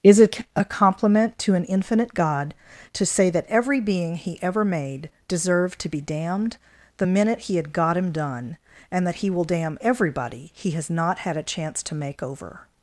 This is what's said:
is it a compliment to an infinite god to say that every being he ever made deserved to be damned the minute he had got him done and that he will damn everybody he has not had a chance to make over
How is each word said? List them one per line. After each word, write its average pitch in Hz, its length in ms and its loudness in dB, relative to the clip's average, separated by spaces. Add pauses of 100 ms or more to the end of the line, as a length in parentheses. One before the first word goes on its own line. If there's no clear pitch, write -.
is 202 160 10
it 214 200 6 (160)
a 202 100 2
compliment 214 720 2
to 202 140 2
an 175 120 2
infinite 220 500 0
god 151 400 -2 (380)
to 202 120 -2
say 185 240 2
that 165 180 0
every 240 320 2
being 180 360 -2
he 170 260 -8
ever 190 240 0
made 147 460 -4 (160)
deserved 180 540 0
to 175 80 -6
be 151 120 -4
damned 170 560 -4 (400)
the 196 80 0
minute 208 380 2
he 190 160 -2
had 151 160 -4
got 170 240 0
him 180 160 -2
done 139 440 -6 (360)
and 185 120 0
that 175 120 -2
he 196 140 -2
will 175 140 0
damn 165 360 -2
everybody 147 760 -2
he - 160 -4
has 156 180 -6
not 165 300 0
had 165 180 -4
a 156 60 -6
chance 156 400 -8
to - 120 -8
make 143 280 -8
over 131 460 -12 (140)